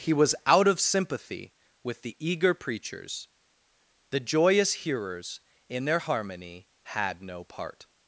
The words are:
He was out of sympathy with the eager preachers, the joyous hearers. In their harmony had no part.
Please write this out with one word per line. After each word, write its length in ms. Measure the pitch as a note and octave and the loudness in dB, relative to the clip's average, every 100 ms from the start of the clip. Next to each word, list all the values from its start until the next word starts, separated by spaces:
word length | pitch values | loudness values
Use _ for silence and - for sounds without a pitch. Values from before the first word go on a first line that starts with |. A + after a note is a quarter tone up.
He 120 | - | 0
was 200 | D3+ D3 - - | 4 4 4 6
out 200 | E3+ G3 | 6 6
of 120 | F3+ | 4
sympathy 720 | - G3 F#3+ C3 - - F#2+ _ _ _ | 0 0 -2 -6 -8 -12 -12 _ _ _
with 180 | B2 A#2+ | -8 -8
the 140 | A#2+ - | -10 -6
eager 380 | D#3 E3+ F3+ | -4 2 2
preachers, 720 | F3 - A2 - F#2 F2+ - - _ _ _ _ _ _ _ _ | 2 -4 -6 -8 -12 -12 -12 -14 _ _ _ _ _ _ _ _
the 100 | C#3 | -6
joyous 540 | A#2+ D#3 F3 G3+ G3 | 0 4 6 4 2
hearers. 680 | - D#3+ C3 G2 F2+ E2+ - _ _ _ | -2 -4 -4 -4 -8 -12 -16 _ _ _
In 160 | B2 | -6
their 140 | C#3 E3 | -2 -2
harmony 720 | D#3+ B2 G2+ F2+ F2 F2 _ _ | 0 -4 -4 -10 -12 -16 _ _
had 380 | - G#2+ G2+ F2 | -8 -4 -4 -4
no 220 | F#2 F2+ | -10 -12
part. 420 | F2 - E2+ - - _ | -12 -10 -10 -12 -20 _